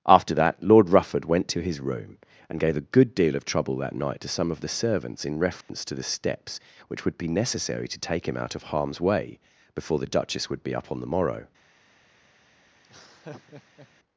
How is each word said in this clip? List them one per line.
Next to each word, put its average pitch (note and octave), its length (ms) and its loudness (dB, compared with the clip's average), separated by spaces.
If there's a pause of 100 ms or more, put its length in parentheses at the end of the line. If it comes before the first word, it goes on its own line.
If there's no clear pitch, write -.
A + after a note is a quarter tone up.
After F#2 300 8
that D#2 260 2
Lord G#2 280 8
Rufford F2+ 360 4
went E2 240 0
to F2 120 -4
his E2 180 -4
room A#1 380 -8 (320)
and D#2+ 120 -4
gave D#2+ 180 2
a C#2+ 100 -6
good B2+ 260 6
deal D#2+ 220 2
of C#2 100 -4
trouble D2 340 -2
that C2+ 180 -6
night C#2 260 -4
to - 60 -10
some E2+ 240 -2
of D#2 80 -6
the D2+ 80 -8
servants D#2 580 -4
in D2 120 -2
reference - 460 -4
to - 100 -8
the C2 100 -6
steps - 560 -6 (280)
which - 160 -10
would F2 140 -2
be E2+ 100 -4
necessary D#2+ 600 -2
to - 120 -10
take - 280 -4
him B1 80 -4
out B1 200 -6
of - 80 -10
harm's D2 360 -2
way D#2 400 0 (340)
before - 240 -2
the C2 80 -2
Duchess - 440 -4
would C2+ 140 -8
be C2 100 -4
up - 180 -8
on C2 80 -6
the B1 60 -8
morrow. C#2 420 -2 (2750)